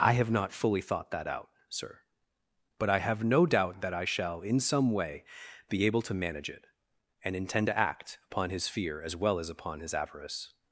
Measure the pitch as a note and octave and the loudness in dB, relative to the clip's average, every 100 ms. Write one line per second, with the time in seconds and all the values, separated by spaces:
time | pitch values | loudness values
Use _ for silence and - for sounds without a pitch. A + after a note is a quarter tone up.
0 | A2+ A#2+ A2+ A2+ F#2+ - A2+ G2 - F2+ | 6 6 4 2 0 0 2 0 0 -4
1 | - E2+ D2+ C2+ - _ _ - - - | -2 -6 -4 -6 -8 _ _ -10 -10 -14
2 | _ _ _ _ _ _ _ _ G#2+ G2 | _ _ _ _ _ _ _ _ 2 4
3 | G#2 G#2+ A2+ C3+ F3 A#2 F#2 F#2 G2 F2 | 2 0 4 6 6 4 2 -2 -4 -2
4 | F2+ - F2 E2+ G2 C3 C3 C#3+ C3 G#2 | -2 -2 -4 -4 0 0 2 2 2 2
5 | E2 C#2+ - - - - _ G2 G#2+ A2+ | -2 -6 -14 -20 -18 -20 _ 2 2 2
6 | A2 F#2+ F2 D2+ C#2+ C#2 _ _ _ _ | -2 -2 -2 -4 -10 -14 _ _ _ _
7 | _ _ F#2+ F#2 F#2+ A2 G#2+ G#2+ F#2+ C#2 | _ _ -6 -4 -2 0 2 2 0 -2
8 | - - _ - F#2 F#2 - - F2 D2+ | -14 -18 _ -4 -2 -2 -4 -4 -4 -4
9 | D#2+ E2+ G#2 F2+ D#2+ D#2+ E2+ D#2 E2 D2+ | -6 0 0 0 -4 -8 -8 -8 -6 -6
10 | D2 D2 D2 - - _ _ | -6 -10 -12 -12 -14 _ _